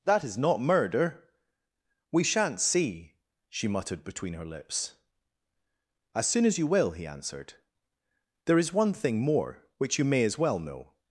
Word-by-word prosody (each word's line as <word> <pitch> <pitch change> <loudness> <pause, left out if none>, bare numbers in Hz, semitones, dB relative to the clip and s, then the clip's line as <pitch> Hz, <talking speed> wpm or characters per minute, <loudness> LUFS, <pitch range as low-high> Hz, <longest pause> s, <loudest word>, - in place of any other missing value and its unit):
That 205 +1 +4
is - - -7
not 160 +7 +2
murder." 170 -2 +1 0.8
"We 165 +2 +4
shan't 215 +3 +1
see," 160 - +1 0.3
she 115 - -3
muttered 100 -2 -4
between 95 -3 -8
her 80 0 -11
lips. 80 -1 -5 1.2
"As - - +1
soon 235 0 +4
as 215 -5 +4
you 160 -3 +1
will," 190 - +3
he 85 +1 -11
answered. 70 -2 -10 0.9
"There 165 0 +5
is 170 0 +2
one 210 0 +3
thing 130 -11 -1
more 150 +4 -1
which 135 - 0
you 145 - +2
may 135 -3 +3
as 105 -2 0
well 155 - +1
know. 70 -5 -12
145 Hz, 160 wpm, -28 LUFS, -, 1.2 s, There